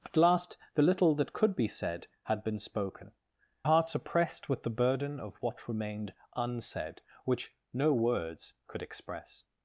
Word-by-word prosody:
At - - -8
last 175 +2 +6 0.2
the 150 - +4
little 175 +1 +6
that 145 -1 0
could 215 -3 +3
be 115 - +2
said 85 -4 -2 0.2
had 110 -1 -1
been 110 -1 -1
spoken; 100 -2 -3 0.5
hearts 160 0 +5
oppressed 170 +2 0
with 135 - 0
the 115 - -1
burden 135 +5 +1
of 105 -5 -9
what - - -5
remained 105 -3 -4 0.2
unsaid, 120 -1 -1 0.2
which - - -1 0.2
no 145 +4 +4
words 115 - 0
could - - -7
express. - - -7
125 Hz, 155 wpm, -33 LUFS, 110-160 Hz, 0.5 s, last